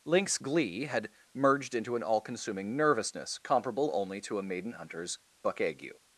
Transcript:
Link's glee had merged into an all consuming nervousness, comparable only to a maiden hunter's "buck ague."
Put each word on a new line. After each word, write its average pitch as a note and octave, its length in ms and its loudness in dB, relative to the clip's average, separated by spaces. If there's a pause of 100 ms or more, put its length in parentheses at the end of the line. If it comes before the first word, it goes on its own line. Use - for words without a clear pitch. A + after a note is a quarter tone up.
Link's F3+ 360 4
glee C3+ 480 0
had B2 240 -2 (260)
merged C3+ 400 4
into A#2+ 220 0
an A#2 80 -2
all A2 160 2
consuming G#2+ 560 -6
nervousness, A2+ 600 0
comparable C3 560 0
only G2 280 -2
to G#2 180 -4
a G2 40 -2
maiden F#2+ 300 -4
hunter's E2 460 -8 (240)
"buck G2 160 -2
ague." C#2+ 340 -2 (240)